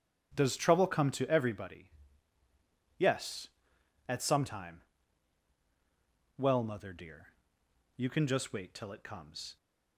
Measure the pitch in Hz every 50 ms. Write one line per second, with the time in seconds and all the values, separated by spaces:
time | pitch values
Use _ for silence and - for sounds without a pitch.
0 | _ _ _ _ _ _ - 139 143 127 - - - - 170 170 190 185 - -
1 | 143 139 - - 131 120 156 160 123 123 104 92 98 90 87 - - _ - -
2 | - _ _ _ _ _ _ _ _ _ _ _ _ _ _ _ _ _ _ _
3 | 170 175 117 - - - - - - - _ _ _ _ _ _ _ _ _ _
4 | _ - 123 - - - 151 139 139 - 110 101 90 85 85 82 _ _ _ _
5 | _ _ _ _ _ _ _ _ _ _ _ _ _ _ _ _ _ _ _ _
6 | _ _ _ _ _ _ _ - 131 139 131 123 117 110 107 98 104 98 90 85
7 | 90 80 76 76 90 - _ _ _ _ _ _ _ _ _ _ _ _ _ -
8 | 123 131 - 160 156 127 131 131 - - - 107 92 - _ - 110 98 104 -
9 | _ - 110 90 80 76 82 - - - - _ _ _ _ _ _ _ _